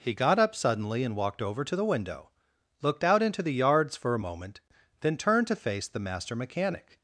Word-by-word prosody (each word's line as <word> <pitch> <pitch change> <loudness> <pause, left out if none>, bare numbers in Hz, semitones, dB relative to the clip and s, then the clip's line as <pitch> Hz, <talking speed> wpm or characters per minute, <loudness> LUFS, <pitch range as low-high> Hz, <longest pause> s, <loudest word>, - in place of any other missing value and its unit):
He 120 - -2
got 190 - +4
up 220 0 +4
suddenly 115 - 0
and 115 -4 -3
walked 100 -1 -3
over 105 +8 -3
to 145 - -4
the 200 +3 0
window, 120 - -3 0.5
looked 150 +2 -1
out 200 +5 +6
into 210 -3 0
the 155 -4 -1
yards 145 +4 +4
for 120 -5 -1
a - - -2
moment, 90 0 -10 0.4
then 155 0 0
turned 225 +3 +4
to 220 - 0
face 100 - -4
the 120 - -7
master 95 +3 -6
mechanic. 170 +11 -5
135 Hz, 215 wpm, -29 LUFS, -, 0.5 s, out